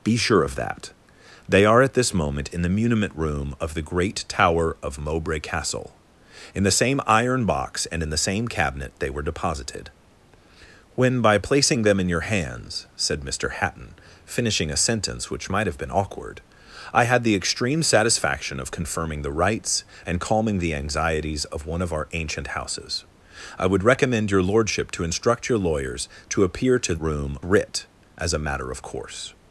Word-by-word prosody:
"Be 110 Hz, +3 st, +2 dB
sure 110 Hz, -, +5 dB
of -, -, -3 dB
that. -, -, -7 dB, 0.5 s
They 95 Hz, 0 st, +7 dB
are 115 Hz, +4 st, +8 dB
at 135 Hz, -, +1 dB
this 125 Hz, -1 st, +3 dB
moment 75 Hz, -6 st, -2 dB
in 85 Hz, 0 st, -5 dB
the 105 Hz, +7 st, +1 dB
muniment 105 Hz, -9 st, 0 dB
room 75 Hz, -3 st, -4 dB
of 80 Hz, -1 st, -6 dB
the 80 Hz, -, -4 dB
great 90 Hz, +3 st, -2 dB
tower 80 Hz, -1 st, +3 dB
of 70 Hz, -, -8 dB
Mowbray 80 Hz, +1 st, -4 dB
Castle; -, -, -5 dB, 0.6 s
in 95 Hz, -, 0 dB
the 100 Hz, -, +4 dB
same 125 Hz, +8 st, +4 dB
iron 120 Hz, +3 st, +4 dB
box 95 Hz, -, -1 dB
and 85 Hz, -, -5 dB
in 80 Hz, -, -4 dB
the 75 Hz, -, -4 dB
same 100 Hz, +6 st, +1 dB
cabinet 65 Hz, -, -3 dB
they -, -, -4 dB
were -, -, -7 dB
deposited," -, -, -6 dB, 1.0 s
"When, 125 Hz, 0 st, +3 dB
by 105 Hz, -2 st, +7 dB
placing 135 Hz, -1 st, +4 dB
them 100 Hz, -2 st, +5 dB
in 90 Hz, -1 st, 0 dB
your 85 Hz, -1 st, -1 dB
hands," 85 Hz, -, -4 dB
said 75 Hz, -1 st, 0 dB
Mister 65 Hz, -, -3 dB
Hatton -, -, -5 dB, 0.3 s
finishing 110 Hz, -10 st, 0 dB
a 70 Hz, -, +4 dB
sentence 95 Hz, -, -1 dB
which -, -, -7 dB
might -, -, +1 dB
have -, -, -4 dB
been -, -, -9 dB
awkward, -, -, -4 dB, 0.5 s
"I -, -, +7 dB
had 125 Hz, 0 st, +3 dB
the 110 Hz, -3 st, +4 dB
extreme 125 Hz, -, +1 dB
satisfaction 110 Hz, -, +3 dB
of 65 Hz, -, -8 dB
confirming 80 Hz, -3 st, -5 dB
the 70 Hz, -1 st, -5 dB
rights 90 Hz, +8 st, +1 dB, 0.2 s
and 90 Hz, -, -3 dB
calming 110 Hz, -1 st, 0 dB
the 85 Hz, -3 st, -1 dB
anxieties 75 Hz, +1 st, -2 dB
of 80 Hz, -1 st, -9 dB
one 85 Hz, +3 st, -3 dB
of 85 Hz, -3 st, -5 dB
our 75 Hz, 0 st, -4 dB
ancient 80 Hz, -2 st, -5 dB
houses. -, -, -5 dB, 0.5 s
I 95 Hz, -, +2 dB
would 95 Hz, 0 st, +2 dB
recommend 120 Hz, -4 st, +4 dB
your 95 Hz, -1 st, +5 dB
lordship 100 Hz, 0 st, +1 dB
to -, -, -3 dB
instruct 105 Hz, +8 st, 0 dB
your 120 Hz, -3 st, +2 dB
lawyers 70 Hz, -9 st, -3 dB, 0.2 s
to -, -, +3 dB
appear 125 Hz, +7 st, +2 dB
to 90 Hz, -, -1 dB
room 70 Hz, -3 st, -4 dB
writ -, -, +1 dB, 0.3 s
as -, -, -1 dB
a 75 Hz, -, -2 dB
matter 70 Hz, -3 st, -4 dB
of -, -, -9 dB
course. -, -, -10 dB
90 Hz, 180 wpm, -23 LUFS, 75-110 Hz, 1.0 s, are